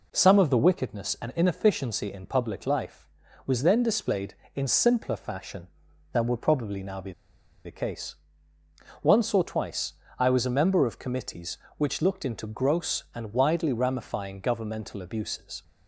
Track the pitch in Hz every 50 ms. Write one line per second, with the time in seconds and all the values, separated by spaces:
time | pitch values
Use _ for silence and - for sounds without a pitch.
0 | _ _ - - - 185 202 202 180 135 131 117 127 175 185 - 135 - - 101
1 | 92 - - - - 120 - - 170 180 - - - 214 - - 139 120 104 -
2 | 104 101 98 92 92 - - 131 123 113 101 - - 131 143 131 98 - - -
3 | _ _ _ _ _ _ - - _ - 131 120 131 165 208 240 240 233 - -
4 | - - 107 98 98 98 - _ - - _ - 139 131 - - - 240 247 226
5 | - - 113 - - - 98 95 - - - 92 85 - _ _ _ _ _ _
6 | _ _ - 120 117 117 123 117 - - 156 135 117 104 101 98 95 95 95 95
7 | 92 98 90 _ _ _ _ _ _ _ _ - _ - - - 135 110 90 -
8 | - - - _ _ _ _ _ _ _ _ _ _ _ _ - - - - -
9 | - 143 185 240 220 - - 196 170 - - 160 110 87 - - - - - _
10 | _ - - - 127 131 127 127 113 127 123 135 160 190 190 180 139 117 - -
11 | - 131 123 127 - - - 87 85 - - _ - - _ _ 147 139 - -
12 | 156 190 190 - - 131 110 - - 110 107 - 131 135 156 170 - - - -
13 | - _ _ 120 117 104 101 123 131 151 165 165 170 151 123 113 123 127 131 120
14 | - - - 107 98 98 98 95 - 127 120 110 113 107 110 110 107 - - 101
15 | 92 90 - 110 104 - - - - - - - _ - _ _ _